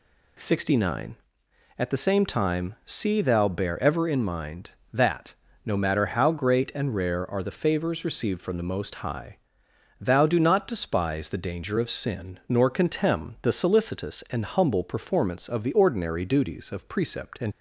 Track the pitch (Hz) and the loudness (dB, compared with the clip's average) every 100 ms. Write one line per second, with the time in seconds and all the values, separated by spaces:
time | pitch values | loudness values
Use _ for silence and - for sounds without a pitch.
0 | _ _ _ - - 165 - 131 95 58 | _ _ _ -12 -2 0 2 2 2 -2
1 | 55 117 _ _ _ _ _ - - 131 | -8 -14 _ _ _ _ _ -6 -2 0
2 | - 196 196 - 95 87 90 110 - - | 2 2 2 0 0 0 -4 -8 -6 -2
3 | 208 214 143 113 101 90 90 85 131 165 | 0 0 4 4 4 0 -2 2 0 2
4 | 165 135 104 85 76 85 - _ _ 113 | 0 0 0 -4 -6 -10 -16 _ _ 0
5 | 117 67 - - _ _ - 101 98 98 | 0 0 -12 -20 _ _ -2 0 2 2
6 | 101 117 143 156 127 127 131 143 143 104 | 2 2 2 2 2 2 0 -4 -2 0
7 | 90 87 90 101 95 - 156 156 165 165 | 0 -2 -4 -4 -6 -2 0 2 -2 -4
8 | 165 - 107 90 - 87 87 95 101 - | -4 -2 -2 -4 -4 -4 -2 -4 -6 -8
9 | 82 71 58 - _ _ _ _ _ _ | -8 -8 -12 -20 _ _ _ _ _ _
10 | 107 135 151 170 160 196 - 226 - 95 | 2 4 6 4 4 2 0 -8 -2 0
11 | 82 78 101 95 90 87 87 110 120 - | 0 -4 -6 -6 -4 -6 -4 -2 0 0
12 | 120 92 87 92 - 120 127 127 175 - | 0 -4 -10 -16 0 4 4 4 0 2
13 | 190 95 85 - 123 - 175 214 214 98 | 0 0 -4 -2 0 2 4 4 2 -6
14 | 76 - - 120 101 - 170 98 90 110 | -8 -10 -6 -4 -2 2 2 2 0 -6
15 | - 185 101 87 - 113 110 220 190 110 | -2 0 0 -2 -6 -4 0 4 4 2
16 | 85 82 92 139 95 - - 101 _ - | -2 -4 0 0 0 -6 -10 -10 _ -4
17 | 170 - - - 113 - | -2 -4 -10 -6 -6 -4